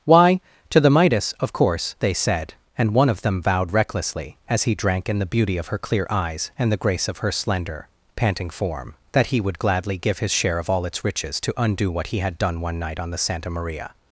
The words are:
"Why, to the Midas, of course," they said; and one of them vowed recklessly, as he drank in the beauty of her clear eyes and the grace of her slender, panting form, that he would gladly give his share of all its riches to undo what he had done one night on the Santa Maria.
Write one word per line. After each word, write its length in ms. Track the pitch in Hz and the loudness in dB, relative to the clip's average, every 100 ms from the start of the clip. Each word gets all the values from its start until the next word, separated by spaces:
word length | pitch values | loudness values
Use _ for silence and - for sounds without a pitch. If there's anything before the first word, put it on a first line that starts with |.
"Why, 380 | - 165 175 185 _ _ _ | 8 8 8 4 _ _ _
to 80 | 160 | 4
the 100 | 143 | 6
Midas, 460 | 147 175 110 - - | 6 6 4 -2 -4
of 140 | - | -6
course," 420 | - 117 85 - - | 2 2 2 -6 -2
they 160 | 107 | -2
said; 400 | 90 - 85 80 - _ | 0 0 -2 -4 -16 _
and 140 | - 113 | -2 2
one 180 | 110 139 | 4 4
of 140 | 95 | 2
them 220 | 110 95 | -2 0
vowed 280 | 92 92 90 | 0 0 2
recklessly, 680 | 104 104 - - 78 78 - - | 0 0 -2 -4 -8 -10 -14 -4
as 140 | 117 | -2
he 100 | - | 0
drank 340 | 107 101 92 - | 0 0 0 -2
in 120 | 104 | -2
the 80 | 92 | 0
beauty 300 | 117 101 87 | 0 0 0
of 100 | 82 | -4
her 100 | 104 | -8
clear 300 | - 107 90 | -2 -2 0
eyes 400 | 101 85 80 - - | -2 -2 -6 -10 -2
and 140 | 117 | 0
the 60 | 104 | 2
grace 300 | 110 92 - | 0 0 -4
of 120 | 92 | -4
her 120 | 107 | -4
slender, 560 | - - 95 82 78 - _ _ | -4 -2 -2 -4 -10 -14 _ _
panting 340 | - 113 95 87 | 0 0 0 -6
form, 460 | - 95 73 57 - _ | -4 -4 -4 -10 -16 _
that 160 | 135 120 | 0 2
he 120 | 123 | 0
would 200 | 98 90 | 0 0
gladly 400 | 107 92 101 95 | 0 0 -2 -2
give 180 | 110 98 | -2 -2
his 140 | 104 | -2
share 260 | - 95 85 | 0 0 -2
of 140 | 85 | 0
all 160 | 95 87 | -2 -2
its 180 | - | -4
riches 340 | 104 - 76 - | -6 -4 -8 -6
to 120 | - | -4
undo 360 | - 113 98 98 | -2 -2 0 -2
what 160 | 85 - | -2 -4
he 100 | 107 | -4
had 220 | 95 82 | -4 -2
done 220 | 92 82 | -4 -2
one 180 | 85 85 | -4 -4
night 200 | 82 80 | -6 -6
on 120 | 85 | -6
the 80 | 85 | -4
Santa 320 | - 85 87 | -4 -4 -6
Maria. 420 | 85 85 78 - _ _ | -6 -6 -8 -12 _ _